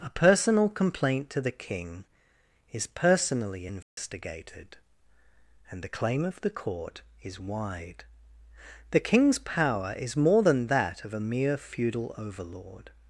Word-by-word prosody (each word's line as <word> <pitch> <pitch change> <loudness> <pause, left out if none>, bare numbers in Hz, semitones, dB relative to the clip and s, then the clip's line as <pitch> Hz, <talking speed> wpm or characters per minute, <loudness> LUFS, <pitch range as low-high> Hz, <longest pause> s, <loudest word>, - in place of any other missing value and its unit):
A - - -9
personal 200 +4 +6
complaint 145 -9 -1
to 140 - -3
the 125 -2 -2
king 95 -6 -10 0.7
is - - -4
personally 130 - +1
investigated. 95 -1 -12 0.9
And 90 -1 -12
the - - -12
claim 125 +7 -1
of 185 0 -5
the 205 - -1
court 90 - -9 0.2
is 95 +1 -12
wide. 95 -4 -9 0.9
The - - +6
king's 270 +5 +5
power 125 - -1
is 125 -3 -6
more 165 +10 +6
than 125 - +3
that 135 -4 0
of 105 - -12
a 110 - -5
mere 130 +6 -1
feudal 120 -3 -5
overlord. 95 -3 -13
120 Hz, 135 wpm, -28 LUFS, -, 0.9 s, personal